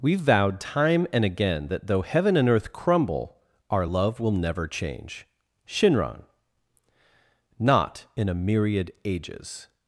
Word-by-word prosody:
We've 160 +8 +2
vowed 100 - +3
time 160 +10 +2
and 120 -2 +3
again 90 -6 -1
that - - -6
though 95 - +1
heaven 180 - +2
and 130 -6 +4
earth 110 -3 +1
crumble, 175 -4 0 0.3
our 95 -3 0
love 95 +7 -1
will 110 -1 0
never 85 -3 -2
change. 75 - -9 0.4
Shinran. - - +2 1.4
Not - - +2
in 105 -4 -1
a 90 - -3
myriad 100 0 -1
ages. 90 -7 -8
105 Hz, 135 wpm, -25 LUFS, 95-140 Hz, 1.4 s, and